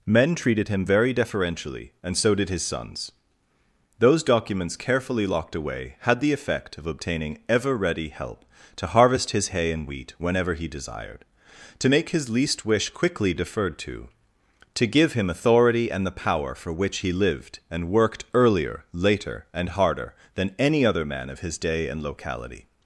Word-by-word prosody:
Men 120 - +5
treated 115 -10 +1
him 100 -3 -1
very 110 +7 +4
deferentially, 105 -9 -3
and 90 +1 -4
so 110 -2 +5
did 100 -1 -1
his 90 -4 -2
sons. - - -6 0.9
Those 160 - +6
documents 105 - +1
carefully 125 -1 -1
locked 95 - -3
away 65 -1 -7
had 120 0 +2
the 150 0 +3
effect 145 - -4
of 75 - -12
obtaining 80 0 -5
ever 125 +3 +2
ready 80 -6 -2
help - - -11 0.3
to - - -5
harvest 125 +3 +5
his 105 -1 0
hay 85 -4 -1
and 80 -2 -6
wheat 70 -3 -11
whenever 90 +1 -1
he 85 0 -7
desired, 70 -5 -11 0.5
to 130 - +2
make 150 +4 +4
his 160 -9 -2
least 130 +4 +1
wish 110 -1 +2
quickly 175 - 0
deferred 85 - -3
to, - - -11 0.6
to 120 - +2
give 150 +7 +5
him 105 -7 0
authority 115 +6 +4
and 95 0 -2
the - - -4
power - - -2
for 85 - -9
which 95 +3 -2
he 95 - -1
lived 95 +3 -1
and 85 +1 -5
worked 110 0 +3
earlier, 120 -6 +3
later, 100 +3 0
and 90 +1 -3
harder 85 - 0 0.2
than 95 0 -3
any 145 +1 +3
other 85 -8 +2
man 65 -3 -7
of 65 - -13
his - - -6
day 80 0 -1
and 80 +2 -6
locality. 65 -4 -9
100 Hz, 175 wpm, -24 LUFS, 85-120 Hz, 0.9 s, Those